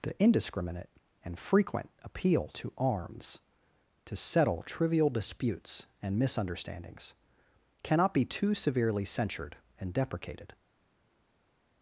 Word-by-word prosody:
The 150 +3 -5
indiscriminate 90 - +2 0.3
and 85 +1 -9
frequent 200 +1 +2
appeal 180 -4 +1
to - - -8
arms, 125 -9 -1 0.7
to - - -8
settle 85 -1 +4
trivial 165 -2 +2
disputes 115 -7 -3 0.2
and 100 +2 -2
misunderstandings, 90 -8 -2 0.7
cannot 180 +5 +3
be 130 -4 +3
too 205 +1 0
severely 115 - +1
censured - - -1 0.2
and 90 -2 -7
deprecated. 135 0 -5
125 Hz, 100 wpm, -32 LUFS, -, 0.7 s, settle